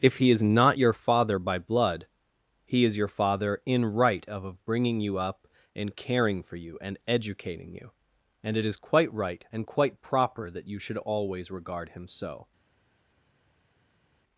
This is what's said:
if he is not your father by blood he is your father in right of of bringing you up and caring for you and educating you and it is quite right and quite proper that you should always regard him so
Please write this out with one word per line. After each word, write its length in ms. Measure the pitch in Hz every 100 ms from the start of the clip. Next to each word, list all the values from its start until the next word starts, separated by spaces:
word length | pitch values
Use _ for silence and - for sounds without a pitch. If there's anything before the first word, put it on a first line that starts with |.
if 160 | 131 -
he 140 | 127
is 100 | 113
not 380 | 107 110 135 135
your 160 | 123
father 460 | 107 - 117 110 98
by 200 | 92 92
blood 480 | - 117 110 82 - _ _ _ _ _
he 200 | _ 123
is 120 | 120 104
your 120 | 104
father 520 | - 101 98 104 104
in 200 | - 127
right 420 | 113 107 123 92 -
of 160 | 104
of 200 | 95 90
bringing 360 | - 113 120 113
you 160 | 104 95
up 320 | 92 - _ _ _
and 220 | - 104 -
caring 440 | - 123 113 95
for 140 | -
you 240 | 87 82 80
and 160 | 98 98 -
educating 680 | 120 107 98 - 85 87
you 160 | 87 - _ _ _ _ _
and 160 | 107 110
it 80 |
is 120 | 107 101
quite 360 | - 156 160
right 320 | 107 92 90 -
and 160 | 110 110
quite 340 | - 139 104
proper 500 | - 131 123 - 87
that 180 | 87 82
you 100 | 101
should 200 | - 107
always 520 | - 107 101 92 87
regard 400 | 92 87 87 82
him 160 | 90 87
so 400 | - 90 64 - _ _ _ _ _ _ _ _ _ _ _ _ _ _ _ _ _ _